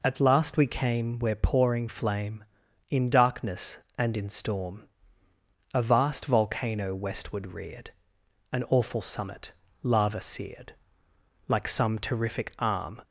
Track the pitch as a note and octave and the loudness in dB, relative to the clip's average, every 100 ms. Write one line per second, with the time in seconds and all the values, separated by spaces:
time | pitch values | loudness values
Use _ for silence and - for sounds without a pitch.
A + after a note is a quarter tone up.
0 | B2+ - C3+ C#3+ D#3 - C#3 - B2+ A#2 | -4 2 4 4 2 2 2 2 0 0
1 | A#2 A#2+ A#2 G#2+ - C3 B2 A#2+ A#2 - | -2 -2 -2 2 2 4 4 2 -4 -2
2 | A2 G2+ G#2 G#2+ - _ _ _ _ C#3 | -2 0 -4 -8 -16 _ _ _ _ 0
3 | B2 B2+ B2 - A2+ F2+ - - _ - | 4 6 4 2 -6 -4 -4 -6 _ -4
4 | A#2 A2 G2 - - G2+ F2+ G2+ - _ | -2 -2 -2 -2 -2 -4 -4 -10 -18 _
5 | _ _ _ _ _ _ _ B2+ A2+ A#2 | _ _ _ _ _ _ _ -2 4 4
6 | C#3+ C#3+ - A#2+ G#2+ - A#2 G#2+ G2 F#2+ | 4 -2 2 2 2 -2 -4 -4 -4 -4
7 | G2+ G2 - G#2 F#2+ F#2 F2 B2 - _ | -4 -4 -6 -8 -8 -10 -12 -14 -18 _
8 | _ _ _ _ _ B2+ B2 C3 A#2 A2+ | _ _ _ _ _ -6 2 2 2 -4
9 | - - G2 G#2+ - _ _ _ B2 A2+ | -2 -4 -4 -10 -14 _ _ _ 0 2
10 | G#2 G#2 - - F#2 - - - _ _ | 2 0 0 0 -4 -12 -18 -20 _ _
11 | _ _ _ _ - A2 - - A2+ A2 | _ _ _ _ -2 0 4 4 4 0
12 | - A#2 A2+ - - - A#2 F#2+ E2+ G#2+ | -2 -2 -2 -4 -8 -4 -2 -2 -6 -12
13 | - | -20